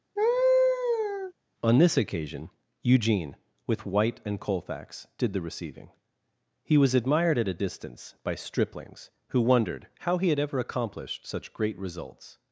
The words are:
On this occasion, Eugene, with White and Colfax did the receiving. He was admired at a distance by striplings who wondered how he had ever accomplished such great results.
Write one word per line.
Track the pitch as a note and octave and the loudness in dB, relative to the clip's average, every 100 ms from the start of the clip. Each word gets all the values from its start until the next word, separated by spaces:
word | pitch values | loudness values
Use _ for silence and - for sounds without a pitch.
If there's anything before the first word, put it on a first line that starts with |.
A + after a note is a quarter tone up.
| _ G4+ A4 B4 B4+ C5 B4+ B4+ B4 A4+ G#4+ G4+ F#4+ _ _ _ | _ 0 2 4 4 6 4 2 0 0 -2 -4 -8 _ _ _
On | A2+ A#2+ | 2 6
this | E3+ - | 4 2
occasion, | G#2+ F2 D2+ D2 E2 _ _ _ | -2 -4 -6 -10 -12 _ _ _
Eugene, | B2 B2+ G#2+ G#2 D2+ - _ _ | 4 4 4 0 -2 -12 _ _
with | - A2+ G2+ | -4 -4 0
White | G2 A2+ - | 0 0 -2
and | G#2+ G2+ | -6 -6
Colfax | - F#2+ - C#2+ D2+ - - - | -2 -4 -4 -10 -10 -18 -20 -4
did | A#2+ | -2
the | G2 | -2
receiving. | E2 - D#2+ C2 - _ _ _ _ _ _ _ | -6 -8 -12 -12 -20 _ _ _ _ _ _ _
He | _ D3+ | _ 4
was | C#3 | 4
admired | B2+ A#2 D3+ E3+ C3 | 2 2 0 2 0
at | G#2 | 0
a | F2 | -2
distance | F#2+ - C#2+ A#1+ - _ | -4 -4 -14 -14 -20 _
by | F#2 E2+ | -6 -6
striplings | - - G#2+ D#2+ C#2 - - _ _ | -6 -2 -2 -4 -14 -18 -20 _ _
who | B2 | 0
wondered | A#2 B2 F#2+ C#2 - _ | 4 4 2 -4 -12 _
how | - F3+ | -4 0
he | F#3 | 0
had | C#3+ | 0
ever | D3 C3+ | -2 -4
accomplished | A#2+ B2+ A2+ - C2+ - - | -4 -4 -4 -6 -10 -12 -8
such | F2+ - | -8 -8
great | - A2 - | -4 -2 -2
results. | F#2+ E2 C2+ - - _ _ | -8 -8 -12 -14 -20 _ _